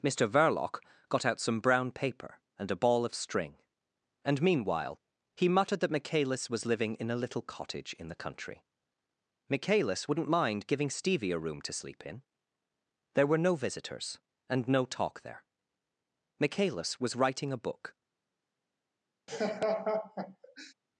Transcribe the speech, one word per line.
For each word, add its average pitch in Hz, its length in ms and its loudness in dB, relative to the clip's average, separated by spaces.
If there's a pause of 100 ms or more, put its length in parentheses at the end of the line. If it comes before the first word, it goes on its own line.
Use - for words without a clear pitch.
Mister 131 240 2
Verloc 110 520 2 (300)
got 131 160 0
out 113 140 2
some 113 200 0
brown 127 320 4
paper - 480 -6 (180)
and 101 140 -6
a 98 40 2
ball 120 300 4
of 117 80 -4
string; 82 440 -4 (680)
and 139 160 2
meanwhile 92 580 0 (360)
he 180 120 2
muttered 185 340 2
that 156 100 0
Michaelis 143 580 0
was 117 160 -2
living 113 300 0
in 117 160 -4
a 120 100 -2
little 120 220 -4
cottage - 560 -10
in 82 80 -12
the 82 160 -10
country. - 400 -10 (840)
Michaelis 139 600 2
wouldn't 151 220 0
mind 127 380 2
giving 143 220 0
Stevie 127 440 0
a 85 60 0
room 78 240 -4
to 73 100 -8
sleep - 320 -12
in. 95 180 -12 (920)
There 143 140 6
were 156 100 4
no 175 180 2
visitors - 640 -6 (300)
and 127 180 0
no 131 180 4
talk - 360 -4
there. - 220 -16 (960)
Michaelis 147 640 -2
was 120 160 -2
writing 131 340 0
a 131 60 -4
book. - 380 -8 (3000)